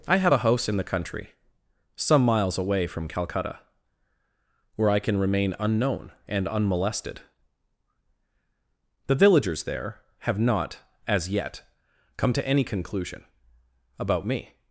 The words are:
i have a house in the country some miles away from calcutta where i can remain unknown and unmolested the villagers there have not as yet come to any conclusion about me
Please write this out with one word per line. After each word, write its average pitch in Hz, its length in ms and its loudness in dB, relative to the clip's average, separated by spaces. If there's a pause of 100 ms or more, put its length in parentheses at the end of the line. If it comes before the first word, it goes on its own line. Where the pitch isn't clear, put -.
i 175 100 2
have 185 160 4
a 139 80 6
house 113 300 2
in 104 80 0
the 92 80 0
country - 500 -6 (600)
some 147 260 2
miles 107 340 2
away 95 300 0
from 82 220 -8
calcutta - 500 -6 (1160)
where 107 120 2
i 104 120 4
can 101 180 0
remain 98 400 2
unknown 110 540 -2 (160)
and 98 180 -2
unmolested 98 760 -2 (1800)
the 135 80 4
villagers 139 480 6
there 76 400 -8 (160)
have 104 200 -2
not 107 400 0 (280)
as 92 240 -2
yet 95 320 -4 (540)
come 123 180 0
to 139 120 -2
any 139 160 2
conclusion 95 640 -6 (760)
about 95 280 -2
me 120 300 -6 (140)